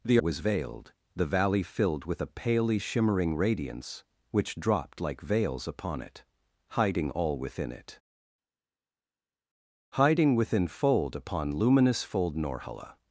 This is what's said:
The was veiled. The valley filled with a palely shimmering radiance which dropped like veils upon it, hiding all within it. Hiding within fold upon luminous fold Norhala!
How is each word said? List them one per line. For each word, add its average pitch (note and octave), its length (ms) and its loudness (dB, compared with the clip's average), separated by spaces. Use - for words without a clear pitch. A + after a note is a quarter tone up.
The A#2+ 140 6
was D#2+ 220 2
veiled. C#2+ 560 -4
The F2 100 2
valley F#2+ 380 2
filled E2 400 -2
with F2 160 -4
a D#2 60 -2
palely A2+ 520 -2
shimmering F#2+ 560 0
radiance D2+ 720 -4
which G#2 240 0
dropped F2 460 -2
like D2 200 -2
veils E2 460 -2
upon D#2 340 -6
it, - 220 -16
hiding F2+ 420 0
all D2+ 260 -2
within C2 360 -6
it. - 260 -16
Hiding D3 440 4
within G#2+ 320 2
fold G2 480 0
upon D2 340 -4
luminous B2 540 4
fold F2+ 320 -2
Norhala! B1+ 580 -6